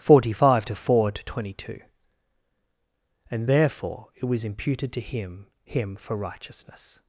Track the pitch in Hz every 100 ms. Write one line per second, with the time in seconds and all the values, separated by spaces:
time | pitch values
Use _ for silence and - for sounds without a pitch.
0 | - 143 117 107 139 120 - 104 - 120
1 | 107 101 - - 101 95 - 107 _ _
2 | _ _ _ _ _ _ _ _ _ _
3 | _ _ _ 117 117 143 151 - 87 -
4 | - _ 123 120 110 104 - 131 131 -
5 | 110 120 95 90 101 _ _ 139 101 101
6 | - 107 95 - - - - - - -